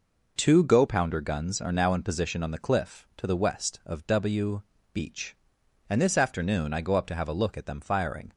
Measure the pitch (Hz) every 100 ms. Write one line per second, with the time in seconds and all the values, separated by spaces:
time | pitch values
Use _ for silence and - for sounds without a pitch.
0 | _ _ _ - - 160 156 113 135 101
1 | 85 80 76 76 85 95 87 87 90 90
2 | 92 82 95 90 82 78 - 127 - -
3 | _ - 95 90 98 - - - - 80
4 | - 110 104 104 104 101 - _ _ -
5 | 78 - - _ _ _ _ _ _ 104
6 | 185 165 131 - 85 104 76 80 82 95
7 | - 85 78 80 107 - - 73 - 98
8 | 85 - -